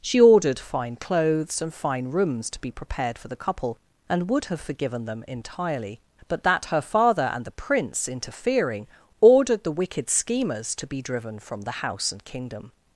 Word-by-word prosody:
She 255 - +2
ordered 210 - +9
fine 120 -1 -6
clothes 155 +2 0
and 160 0 -5
fine 130 -5 -4
rooms 140 - -1
to - - -10
be 130 - -8
prepared 115 0 -6
for - - -16
the 125 - -9
couple, 125 -6 -5 0.3
and 175 +1 -1
would 285 +3 +1
have 170 -4 -6
forgiven 135 -6 -6
them 110 0 -9
entirely, 125 - -7 0.3
but 170 - -4
that 180 0 +3
her 155 -2 0
father 225 - +3
and - - -7
the - - -12
prince, 280 -5 -1
interfering, 125 - -2 0.3
ordered 240 -1 +8
the 165 - -2
wicked 150 -7 -4
schemers 230 - 0
to - - -8
be 135 -2 -7
driven 115 -4 -7
from 105 -1 -11
the - - -7
house - - -1
and 100 +2 -17
kingdom. 125 -5 -11
145 Hz, 180 wpm, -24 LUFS, 120-185 Hz, 0.3 s, ordered